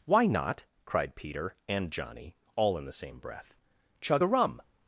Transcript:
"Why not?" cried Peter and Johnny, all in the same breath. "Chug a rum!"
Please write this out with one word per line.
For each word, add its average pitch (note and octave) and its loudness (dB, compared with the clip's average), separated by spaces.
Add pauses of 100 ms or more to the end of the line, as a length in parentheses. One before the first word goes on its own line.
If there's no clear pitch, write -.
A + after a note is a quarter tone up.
"Why A3 6
not?" E2+ 0 (200)
cried C#2+ 0
Peter D2+ -6 (120)
and G2 -2
Johnny, D#2 -8 (200)
all G2+ 2
in C#2+ -6
the C2+ -8
same B1+ -10
breath. - -14 (440)
"Chug D3+ 2
a F3 4
rum!" G#3+ 0 (240)